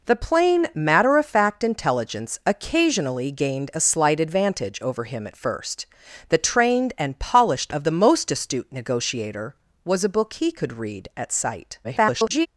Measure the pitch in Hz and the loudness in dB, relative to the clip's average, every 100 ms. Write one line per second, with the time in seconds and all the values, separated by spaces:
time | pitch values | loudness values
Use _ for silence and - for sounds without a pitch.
0 | - 233 - 330 359 349 339 156 156 160 | 0 -2 2 2 4 2 0 -2 2 4
1 | 247 294 - 214 208 - 226 220 147 123 | 6 4 2 2 2 0 -4 0 0 0
2 | 113 107 113 - - 202 - 330 339 208 | -4 -8 -10 -4 -2 -2 -2 2 2 0
3 | 139 127 135 139 139 135 139 160 - 165 | -2 -4 -6 -2 -2 -2 -6 -2 0 4
4 | 151 156 156 185 202 185 98 - 123 120 | 2 2 0 2 0 -2 -8 -4 -6 -4
5 | 113 117 104 - 127 - - - - _ | -6 -8 -10 -6 -6 -4 -8 -10 -12 _
6 | - - - 240 - 240 240 247 254 - | -20 -20 0 0 2 2 4 2 0 -2
7 | 143 135 - 247 226 131 - 147 151 165 | -6 -4 2 4 4 0 -4 -4 -2 4
8 | 220 330 - 139 - 127 - 131 117 123 | 4 4 -2 -6 -4 -6 -6 -10 -4 -2
9 | - 123 107 104 110 _ _ _ 175 185 | -2 -6 -8 -8 -12 _ _ _ -2 0
10 | 202 208 214 - 330 330 135 117 110 101 | 0 0 -2 -2 -4 -2 -8 -6 -8 -8
11 | - - 120 - 127 104 - - - 135 | -14 -10 -6 -4 -4 -6 -14 -14 -6 2
12 | 214 - 226 294 339 | 2 2 0 0 -2